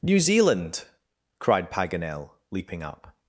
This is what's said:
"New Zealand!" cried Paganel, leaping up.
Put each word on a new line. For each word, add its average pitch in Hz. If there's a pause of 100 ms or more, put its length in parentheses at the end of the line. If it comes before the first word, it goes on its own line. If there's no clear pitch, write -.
"New 190
Zealand!" 156 (540)
cried 95
Paganel, 82 (220)
leaping 90
up. 71 (140)